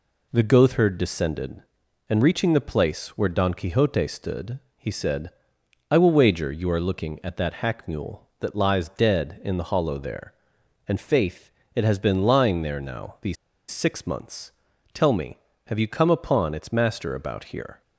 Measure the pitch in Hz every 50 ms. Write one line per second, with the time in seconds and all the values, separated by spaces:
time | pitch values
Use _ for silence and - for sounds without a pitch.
0 | _ _ _ _ _ _ - 117 113 107 131 123 131 127 - - 113 101 92 87
1 | 90 - - - 90 80 76 - 67 65 62 - _ _ _ _ _ _ _ _
2 | _ _ 110 104 123 160 180 - - 175 160 143 - - - 113 90 78 78 -
3 | - - - - 104 92 82 98 92 90 87 - - 90 80 127 143 139 - 104
4 | 80 69 - - - 87 - - 87 104 123 131 _ _ _ _ _ 113 - -
5 | - 82 71 71 78 85 _ _ _ _ _ _ _ _ _ _ _ _ 147 165
6 | 180 175 160 151 131 110 87 80 78 67 73 80 87 90 85 85 87 92 90 -
7 | - 78 78 - - 85 - - 90 82 - - - 117 110 - - - 80 76
8 | 71 - - - _ _ _ _ - 98 - 101 98 98 98 95 85 80 _ -
9 | 113 110 98 85 73 73 87 - - 101 92 90 87 - 101 92 85 76 71 69
10 | 69 65 55 - - - _ _ _ _ _ _ _ _ _ _ _ - 101 95
11 | - - 151 135 104 87 - - - _ _ _ _ _ _ 120 107 110 104 95
12 | 101 104 95 95 98 113 131 139 131 110 90 85 80 76 73 71 69 67 62 55
13 | 50 - - _ - 101 82 - _ _ _ _ _ - - - - 165 - -
14 | - - 76 - - - - - - - _ _ _ _ _ _ _ _ _ -
15 | 160 147 120 87 71 64 - _ _ _ _ _ _ - 110 107 110 107 - -
16 | 160 170 170 165 - - 143 113 87 76 76 78 - - 117 117 117 110 - -
17 | - 76 65 67 - 69 57 53 - - - - - - - _ _ _ _